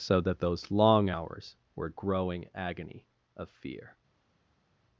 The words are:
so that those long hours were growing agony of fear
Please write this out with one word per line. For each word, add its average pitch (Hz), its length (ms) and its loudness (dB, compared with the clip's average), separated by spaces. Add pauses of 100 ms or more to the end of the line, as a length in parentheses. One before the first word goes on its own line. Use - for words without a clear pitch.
so 95 200 4
that 90 180 -2
those 87 320 -2
long 104 400 6
hours - 480 -8 (180)
were 82 140 -6
growing 92 640 -4
agony 87 540 -8 (280)
of - 140 -12
fear - 480 -14 (1040)